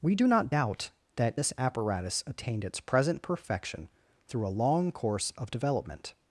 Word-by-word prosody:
We 170 +5 +4
do 245 - +5
not 225 - +5
doubt 150 -9 0 0.3
that 115 -2 +2
this 145 -1 +2
apparatus 105 -8 0
attained 110 -4 -5
its 95 - -5
present 135 +6 +2
perfection 175 -2 -4 0.4
through 110 -5 -2
a - - -2
long 145 - +3
course 105 - -1
of 120 -4 -8
development. 135 +2 -3
130 Hz, 160 wpm, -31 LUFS, 105-155 Hz, 0.4 s, do